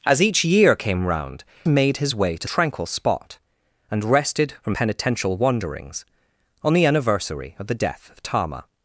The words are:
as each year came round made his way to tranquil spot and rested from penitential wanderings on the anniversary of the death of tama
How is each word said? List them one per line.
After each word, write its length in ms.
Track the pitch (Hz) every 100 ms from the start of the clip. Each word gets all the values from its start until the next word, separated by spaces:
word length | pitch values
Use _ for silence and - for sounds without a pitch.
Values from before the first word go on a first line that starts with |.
as 160 | - 131
each 220 | 214 180
year 320 | 165 196 190
came 300 | 107 110 90
round 380 | 90 82 67 69 - _ 165
made 300 | 143 139 131
his 160 | 143
way 220 | 110 92 82
to 120 |
tranquil 420 | - - 160 - 85
spot 520 | - 123 95 - - _ _ _ _ _
and 140 | 107
rested 500 | 107 135 143 - 147 -
from 120 | -
penitential 680 | 104 113 104 131 117 95 92
wanderings 680 | 131 123 87 69 69 - - _ _ _ _ _
on 100 | 151
the 120 | 170
anniversary 720 | 156 151 117 101 - 73 67 -
of 80 | 104
the 80 |
death 340 | 117 95 - -
of 120 | -
tama 420 | - 113 82 65 - _